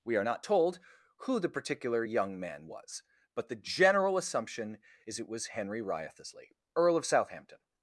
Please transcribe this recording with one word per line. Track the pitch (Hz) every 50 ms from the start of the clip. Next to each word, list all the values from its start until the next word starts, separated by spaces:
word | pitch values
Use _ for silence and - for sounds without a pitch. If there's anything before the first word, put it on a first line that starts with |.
| _
We | 117 117
are | 101
not | 101 117 117 -
told | - - 208 185 165 180 180 - - - - _ _ _ _ _
who | - - 262 226
the | 175 165
particular | - 139 - - 147 123 - 123 117 117
young | 113 110 113 110 98 98 95 92
man | 90 85 78 73 80
was; | 80 - - - - - - _ _ _ _ _ _ _
but | 120 113
the | _ 123
general | 107 - 95 98 139 180 190 196 196 190 196 190
assumption | 185 175 - - 127 113 - - - 110 107 107 - _ - - _ _
is | 110 110 113
it | 110
was | - 110 113 -
Henry | - - 113 101 101 104 117
Wriothesley, | 110 95 85 78 80 71 - - 76 - - - - _ _ _ _ _ _
Earl | 165 170 175 170
of | 160 -
Southampton. | - 156 127 101 - 90 78 71 - - _ _ _ _ _